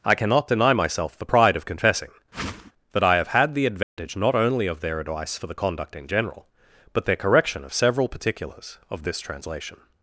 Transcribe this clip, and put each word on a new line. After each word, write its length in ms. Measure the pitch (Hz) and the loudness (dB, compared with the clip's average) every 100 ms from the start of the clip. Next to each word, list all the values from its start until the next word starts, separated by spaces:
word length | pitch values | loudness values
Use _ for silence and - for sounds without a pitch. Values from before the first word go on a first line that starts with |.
I 120 | 101 | 2
cannot 320 | 107 104 131 - | 2 4 2 2
deny 260 | 117 123 | 2 4
myself 420 | 120 82 - 82 | 4 0 -2 -6
the 120 | _ | _
pride 320 | - 120 110 82 | 2 4 6 2
of 80 | |
confessing, 460 | - 87 110 - - _ _ - - - - _ _ | -6 0 0 0 -8 _ _ -10 -10 -10 -20 _ _
that 100 | 104 | 0
I 140 | 95 90 | 4 4
have 120 | 82 | 2
had 260 | 120 151 | 0 2
the 100 | 143 | 0
advantage 500 | 131 95 - - 82 | -2 -2 -8 -8 -10
not 200 | 98 107 | -2 0
only 320 | 123 117 127 95 | 2 0 0 -2
of 140 | 80 | -2
their 180 | 82 80 | -4 -4
advice 400 | 78 78 80 - | -6 -6 -6 -8
for 80 | 82 | -10
the 80 | |
conduct 400 | - 98 80 78 | -4 -4 -2 -4
in 120 | 78 69 | -4 0
general, 380 | 101 110 - _ _ _ _ _ | 0 0 -8 _ _ _ _ _
but 140 | - - | -2 0
their 100 | 92 | 0
correction 480 | 98 131 - - | 6 4 4 -8
of 80 | 69 | -8
several 360 | - 120 123 123 | 0 2 2 -2
particulars 680 | - 110 - 76 - - - _ | -2 -6 -4 -10 -12 -20 -20 _
of 140 | 90 | -8
this 160 | 80 - | -6 -6
translation. 580 | - 71 80 78 - - _ _ | -10 -10 -10 -10 -12 -16 _ _